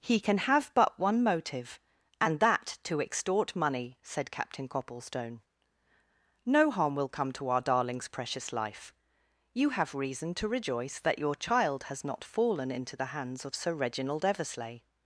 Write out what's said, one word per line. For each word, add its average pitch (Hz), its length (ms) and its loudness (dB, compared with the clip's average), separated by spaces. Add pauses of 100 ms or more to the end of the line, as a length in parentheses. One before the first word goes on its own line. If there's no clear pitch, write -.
"He 233 160 4
can 202 200 2
have 285 340 2
but - 240 4
one 208 240 2
motive, 160 580 0 (400)
and 160 200 2
that - 440 2
to 160 160 -2
extort - 560 -2
money," 131 460 -2
said - 300 -6
Captain - 360 -6
Copplestone. 120 760 -6 (1000)
"No 294 280 6
harm 156 240 2
will 139 120 2
come 135 260 -2
to 135 160 -6
our 127 120 4
darling's 123 460 2
precious - 440 -6
life. 107 440 -6 (580)
You 285 160 2
have 190 240 0
reason 135 420 -2
to 214 120 -2
rejoice 143 520 -2
that - 200 0
your 147 160 0
child 185 480 2
has - 200 -8
not - 200 -6
fallen 185 480 0
into 127 240 -6
the 131 180 -4
hands 131 320 -6
of 139 80 -6
Sir 170 220 -2
Reginald 139 500 -2
Eversleigh." 123 540 -2 (260)